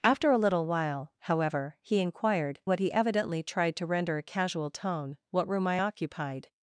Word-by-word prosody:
"After 285 +3 +6
a 255 - +7
little 195 -7 +3
while, 155 -4 -2
however, 155 -3 -1
he 210 - +2
inquired, 175 -5 0
what 185 0 +2
he 185 -2 +2
evidently 210 -7 +1
tried 165 0 0
to 175 - -3
render 175 -2 0
a 150 - -6
casual 180 -6 -1
tone, 150 -5 -5
what 180 -2 +1
room 195 -1 0
I 180 +1 +2
occupied. 155 -9 -4
175 Hz, 180 wpm, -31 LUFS, 155-195 Hz, -, a